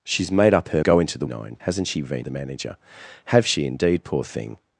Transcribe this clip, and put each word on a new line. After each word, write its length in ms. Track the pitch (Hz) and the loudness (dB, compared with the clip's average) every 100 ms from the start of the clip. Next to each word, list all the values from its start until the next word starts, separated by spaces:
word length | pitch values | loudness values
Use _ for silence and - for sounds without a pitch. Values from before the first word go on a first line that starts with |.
She's 280 | - - 87 | -6 -4 0
made 240 | 95 104 | 4 6
up 140 | 95 - | 4 2
her 140 | 80 | 0
go 200 | 78 87 | 4 4
into 180 | 82 62 | 4 -4
the 100 | |
nine, 320 | 67 58 55 - | -8 -8 -12 -8
hasn't 240 | - 92 90 | -4 -4 -4
she 160 | 80 | -4
V 180 | 65 65 | -4 -6
the 120 | - 69 | -6 -8
manager. 400 | 67 67 - - _ - - - - | -8 -10 -12 -14 _ -20 -20 -20 4
"Have 200 | 120 107 | 4 4
she 200 | - 71 | -2 -2
indeed, 380 | 64 87 87 | 0 2 2
poor 200 | - 73 | 0 -4
thing?" 340 | 60 - 55 55 _ | -4 -8 -10 -14 _